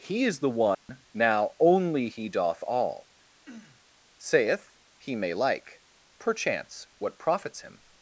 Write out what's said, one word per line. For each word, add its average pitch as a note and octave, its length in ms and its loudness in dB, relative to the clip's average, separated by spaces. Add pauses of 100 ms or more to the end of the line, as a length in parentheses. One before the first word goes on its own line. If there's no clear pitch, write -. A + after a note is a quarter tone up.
He A3 220 -2
is G3+ 160 -2
the C#3 100 2
One A2+ 540 0 (100)
now: G#2+ 460 2
only E3 500 4
He A2 220 -8
doth F2 360 0
all. A#2 440 -4 (1040)
'Saith, - 640 0 (160)
He C3+ 200 -8
may F#2+ 180 -2
like, A2 500 -4 (360)
perchance, - 680 -4 (120)
what G2+ 180 -6
profits - 440 -4
Him. - 260 -20 (180)